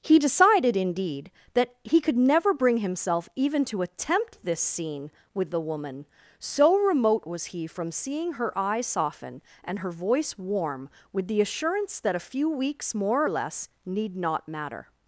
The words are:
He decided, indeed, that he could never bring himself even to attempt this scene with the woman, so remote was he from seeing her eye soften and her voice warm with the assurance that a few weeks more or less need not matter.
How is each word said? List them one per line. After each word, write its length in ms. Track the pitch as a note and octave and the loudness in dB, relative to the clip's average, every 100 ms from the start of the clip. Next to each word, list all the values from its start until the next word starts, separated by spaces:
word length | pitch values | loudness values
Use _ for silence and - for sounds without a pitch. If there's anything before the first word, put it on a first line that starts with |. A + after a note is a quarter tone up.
He 160 | - D#4 | 8 6
decided, 580 | C#4 - F#4+ G#4 B3 | 6 6 6 6 4
indeed, 540 | G3 F#3 F3 F#3 C#3 D3+ _ _ | 2 0 -2 -4 -4 -10 _ _
that 220 | A#3+ B3 _ | 0 0 _
he 180 | G#3 E4 | 2 2
could 160 | D#4+ | 4
never 380 | A#3+ B3+ D#4 G4+ | 4 4 4 2
bring 240 | D#4 B3+ A3+ | 2 2 2
himself 500 | G3 F3+ - E3+ F3 | -2 -2 0 -2 -2
even 300 | - C4+ D4 | -2 0 0
to 160 | C#4 G#3 | 0 -2
attempt 580 | F3+ - - F#4 A4+ - | -4 -6 0 0 0 -6
this 180 | F3+ E3 | -4 -2
scene 500 | - - D#3+ C#3+ D3 _ _ | -2 -2 -6 -6 -10 _ _
with 160 | G3 E3+ | -6 -2
the 80 | E3+ | -2
woman, 460 | D#3+ D#3 D3 C3+ C#3+ _ _ _ | -4 -6 -6 -10 -16 _ _ _
so 380 | - - D4 G4 | 0 4 6 6
remote 500 | G4+ D4+ A3+ A3 - | 2 2 2 2 -2
was 200 | E3+ - | -8 -8
he 200 | F3 D#3+ | -8 -8
from 240 | - E3 | -6 -6
seeing 420 | - C4+ D4 E4+ | -4 -4 -4 -6
her 240 | A#3+ A#3 - | -4 -4 -2
eye 220 | G3 A3+ | -2 -2
soften 600 | B3 F#3+ D3+ - B2+ B2 _ - | -2 -2 -2 -4 -14 -14 _ -16
and 140 | - F#3+ | -10 -6
her 140 | F3+ | -6
voice 460 | E3+ F#3 C4+ D4+ - | -6 0 0 0 -6
warm 540 | F#3 G3+ D#3+ C3+ C3+ _ _ | -4 -2 -2 -6 -12 _ _
with 160 | G3 F#3 | -6 -2
the 120 | G#3 | 0
assurance 580 | G3+ - D#4+ G4+ G#4 - | 0 -2 -2 -2 -4 -4
that 140 | G#3+ | -2
a 40 | F3 | -2
few 320 | - C4 D#4 | -4 -2 -2
weeks 440 | C#4+ C4+ C#4+ - | -2 -4 -4 -6
more 320 | G#3+ G3+ B3+ | -2 0 0
or 60 | D4+ | 0
less 380 | D3 C3 - - _ F#3 | -2 -4 -6 -10 _ -6
need 300 | F#3+ A3 F#3 | -4 -4 -4
not 320 | E3+ D#3+ - | -2 -2 -6
matter. 400 | D#3 D3 G#2 - _ | -8 -8 -10 -14 _